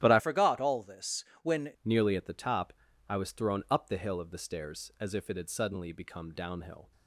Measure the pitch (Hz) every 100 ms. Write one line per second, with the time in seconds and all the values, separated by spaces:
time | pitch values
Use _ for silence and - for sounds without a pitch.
0 | 117 113 160 151 196 123 139 127 98 95
1 | - - - - 165 156 147 - 110 113
2 | 104 95 - 85 127 110 90 - _ _
3 | - 101 95 - 107 98 - - - 92
4 | 101 90 85 85 - 85 76 80 - _
5 | 104 101 - 92 85 - 107 95 87 82
6 | 87 87 82 80 87 87 80 78 - _